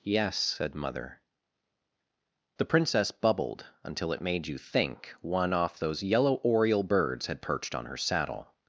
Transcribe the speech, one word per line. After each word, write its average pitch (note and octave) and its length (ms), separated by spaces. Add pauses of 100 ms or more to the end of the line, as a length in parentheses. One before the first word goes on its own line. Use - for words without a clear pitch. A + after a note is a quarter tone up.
"Yes," G2+ 340
said - 380
mother. C2 460 (1400)
The C#3 80
Princess D#3 460
bubbled F2 540 (180)
until D#2+ 300
it - 80
made F2+ 280
you C#2+ 100
think - 640
one F2+ 320
off F2 260
those D#2 240
yellow B2+ 320
oriole A2 480
birds E2 440
had - 140
perched - 320
on A#1+ 120
her B1+ 100
saddle. D2 560 (160)